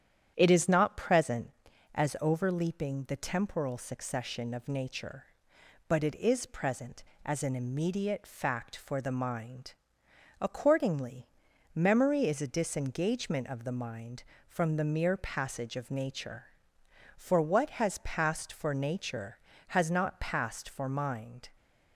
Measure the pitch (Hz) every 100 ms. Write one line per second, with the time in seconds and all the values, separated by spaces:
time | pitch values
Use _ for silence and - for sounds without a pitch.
0 | _ _ _ - 175 175 175 180 202 -
1 | - 170 - 120 - _ - _ _ -
2 | 147 - 156 160 190 175 170 - 143 139
3 | 135 139 - 180 202 165 139 123 - 123
4 | - 131 120 - 120 120 131 139 131 -
5 | - 135 - _ _ - - - _ 156
6 | 151 147 214 254 - - 143 127 123 -
7 | - _ - 147 139 127 123 139 170 190
8 | 202 208 - - 143 120 - - - 139
9 | 131 127 127 117 117 127 - - _ _
10 | _ - - _ 196 - 285 311 262 147
11 | 123 127 - _ _ _ _ 160 180 226
12 | 269 294 226 143 143 165 165 160 139 143
13 | 185 240 - 151 123 123 120 123 120 113
14 | 113 123 - - _ - 165 156 151 156
15 | 175 190 - - 131 - 117 127 117 135
16 | 135 - 113 110 - _ _ _ _ -
17 | - - - 180 156 202 302 - 214 -
18 | - - 156 160 - - 156 139 139 180
19 | - 120 101 - _ - - 185 165 180
20 | 190 - - 156 113 - - - 131 139
21 | 143 117 120 120 - _ _ _ _